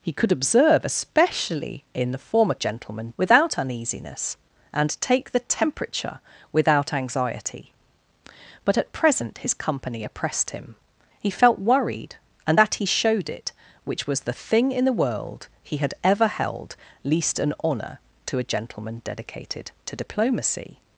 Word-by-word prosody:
He 170 - -4
could 205 +7 0
observe, 240 - +6
especially 170 - 0
in 125 0 -2
the 130 - -4
former 225 +10 +2
gentleman, 110 0 -6
without 245 - +6
uneasiness 120 -3 -4 0.4
and 150 +1 0
take 255 +1 +1
the 245 - +2
temperature 305 +5 -2 0.3
without 155 0 +4
anxiety. 130 -2 -4 0.9
But - - +2
at - - 0
present 315 -4 +2
his 250 - 0
company 130 -7 -5
oppressed - - -2
him; - - -12 0.4
he 205 - -1
felt 245 +4 +5
worried 245 +8 +1 0.3
and - - +4
that 215 0 +7
he 205 - -3
showed 220 +1 +2
it - - -7 0.3
which - - -4
was 140 -1 -1
the 120 - -4
thing 230 - +2
in 255 -1 0
the 265 - +4
world - - -3
he 150 - -5
had 140 -1 -1
ever 200 +4 +5
held - - -5 0.3
least 155 +3 +1
an 150 0 0
honour 150 -9 -3 0.3
to - - -2
a 125 - -1
gentleman 110 0 -6
dedicated - - -9 0.2
to - - -7
diplomacy. 235 +4 -1
160 Hz, 145 wpm, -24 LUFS, -, 0.9 s, that